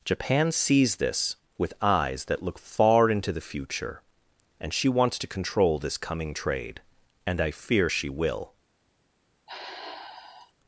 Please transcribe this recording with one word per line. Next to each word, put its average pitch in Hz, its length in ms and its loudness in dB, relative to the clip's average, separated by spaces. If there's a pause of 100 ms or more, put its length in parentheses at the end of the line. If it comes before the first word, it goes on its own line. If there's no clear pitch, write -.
Japan 156 480 0
sees 139 440 4
this - 400 -2 (220)
with - 220 -2
eyes 80 460 2
that - 160 -2
look 90 160 -4
far 113 540 4
into 104 200 0
the 78 100 -4
future, - 600 -8 (580)
and 85 140 -6
she - 160 2
wants 123 300 2
to - 80 -6
control 90 500 2
this 71 200 -4
coming 80 360 -6
trade 65 480 -6 (460)
and 90 120 -2
I 80 120 0
fear 92 400 2
she - 200 -4
will. 69 440 -4 (2250)